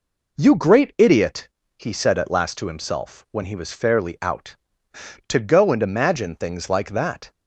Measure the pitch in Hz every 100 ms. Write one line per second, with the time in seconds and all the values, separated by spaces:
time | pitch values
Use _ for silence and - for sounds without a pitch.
0 | _ _ _ - 202 202 151 233 285 -
1 | 226 127 87 - - _ _ _ 120 98
2 | 120 90 80 87 85 - 92 80 - 76
3 | - - _ 107 92 101 80 - 117 113
4 | 87 - 90 67 - _ _ _ _ -
5 | - - _ 131 107 170 208 117 104 104
6 | 147 151 92 85 87 87 - 95 104 101
7 | 160 - - _